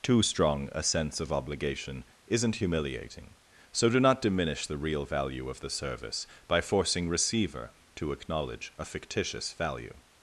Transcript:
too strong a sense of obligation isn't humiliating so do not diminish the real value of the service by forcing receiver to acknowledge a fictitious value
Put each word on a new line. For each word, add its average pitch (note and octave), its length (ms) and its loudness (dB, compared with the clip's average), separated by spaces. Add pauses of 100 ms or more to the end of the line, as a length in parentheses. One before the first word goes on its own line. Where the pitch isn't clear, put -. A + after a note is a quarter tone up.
too A#2+ 200 6
strong D2 520 2
a - 100 -4
sense D#2 360 0
of C#2+ 140 -2
obligation C#2 720 -4 (220)
isn't A2+ 300 2
humiliating D2 800 -2 (380)
so A#2 160 4
do B2 100 6
not C3 220 6
diminish F2+ 460 2
the D2+ 100 -4
real D2 280 0
value C2+ 440 -2
of C2 120 -8
the - 100 -6
service A#1 560 -6 (200)
by E2+ 140 4
forcing F2+ 480 2
receiver E2 640 0 (240)
to D2+ 160 -2
acknowledge C#2 680 -4
a D#2 60 -6
fictitious - 680 -6
value C#2+ 420 -4 (280)